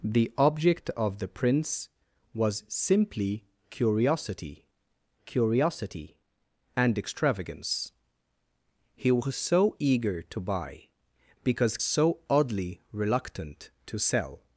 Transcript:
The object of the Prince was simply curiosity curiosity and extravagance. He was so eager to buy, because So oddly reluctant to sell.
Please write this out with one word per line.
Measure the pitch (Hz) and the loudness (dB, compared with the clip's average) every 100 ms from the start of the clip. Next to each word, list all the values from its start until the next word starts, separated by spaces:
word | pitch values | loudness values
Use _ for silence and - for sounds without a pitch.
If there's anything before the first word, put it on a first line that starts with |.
The | 110 117 113 - | 2 2 2 4
object | 143 151 170 165 - | 2 4 2 2 -4
of | - 107 101 | -2 -2 -2
the | 95 | -8
Prince | - 123 143 156 - - _ _ _ _ | 0 2 2 0 -8 -10 _ _ _ _
was | 107 110 104 _ | 0 0 0 _
simply | - - 196 208 110 98 107 _ _ _ | -6 2 2 2 0 -2 -2 _ _ _
curiosity | - 117 107 123 156 - 95 76 76 _ _ _ _ _ _ | 0 2 4 2 0 -4 -8 -10 -14 _ _ _ _ _ _
curiosity | - 131 113 120 156 - 104 85 76 _ _ _ _ _ _ - | -4 0 4 4 2 -2 -8 -8 -14 _ _ _ _ _ _ 0
and | 123 104 | 2 2
extravagance. | - - 151 101 85 80 - - - _ _ _ _ _ _ _ _ _ _ _ | -4 0 0 0 -6 -10 -8 -8 -8 _ _ _ _ _ _ _ _ _ _ _
He | 127 | 2
was | 123 131 - | 2 0 -4
so | - 175 208 - | 0 4 2 2
eager | 143 127 110 87 | 2 2 2 -4
to | - 113 | -6 -6
buy, | 92 95 80 - - _ _ _ _ _ | -2 -4 -4 -12 -20 _ _ _ _ _
because | 127 120 117 - | -2 2 0 0
So | - - 160 160 - | -4 2 0 0 0
oddly | 143 139 101 90 85 _ | 2 2 -2 -4 -8 _
reluctant | 104 104 123 - - 78 73 - _ - | -4 0 0 -2 -10 -10 -12 -20 _ -10
to | 107 | -6
sell. | - 123 73 - _ | -2 -2 -4 -12 _